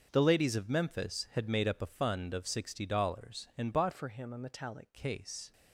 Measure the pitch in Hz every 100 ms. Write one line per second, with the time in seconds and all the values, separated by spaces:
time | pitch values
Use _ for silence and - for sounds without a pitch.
0 | _ 135 143 165 147 110 101 147 170 -
1 | 92 - - - 110 110 104 98 90 -
2 | 127 92 90 92 90 117 - - 98 104
3 | 98 82 - - - - 117 147 180 -
4 | 135 110 120 120 127 - 131 107 - -
5 | 139 101 - - - _ _